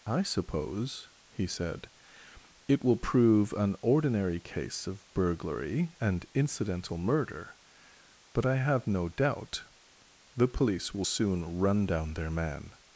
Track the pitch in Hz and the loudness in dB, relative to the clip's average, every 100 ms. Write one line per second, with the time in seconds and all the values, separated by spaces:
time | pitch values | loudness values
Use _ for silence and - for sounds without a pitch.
0 | - 135 190 - 85 78 71 95 131 - | 0 -2 0 -2 -2 -4 -4 -4 -6 -8
1 | - - - - 92 - 87 - - - | -16 -20 -14 -4 -4 -2 -6 -6 -12 -20
2 | - - - - - - - 139 127 117 | -20 -20 -20 -20 -20 -16 0 2 4 2
3 | - 127 117 107 104 - 101 95 113 147 | 2 6 8 6 4 0 0 0 2 2
4 | 151 110 92 85 - - 69 - - 98 | 2 0 0 -2 -4 -6 -6 -6 -8 -10
5 | - - 90 82 85 62 73 120 170 - | -6 0 0 0 -4 -4 -4 -2 -4 -2
6 | 110 90 - 135 143 - 104 90 - 85 | -2 -2 -2 -2 -2 -2 -4 -4 -6 -4
7 | 92 151 117 78 85 - - - - - | 0 0 -2 -8 -14 -18 -20 -20 -20 -20
8 | - - - - 120 131 135 131 117 98 | -20 -20 -6 -2 0 0 2 0 2 0
9 | 85 - 139 101 113 - - - - - | 0 0 -2 -2 -8 -10 -12 -20 -20 -20
10 | - - - 120 127 - 127 90 - 101 | -20 -20 -12 0 2 4 2 2 -4 -4
11 | 92 - 104 90 82 87 95 101 95 85 | -2 0 2 0 -2 0 2 4 2 0
12 | 80 80 80 80 80 69 - - - | -2 -4 -4 -2 -2 -4 -12 -18 -20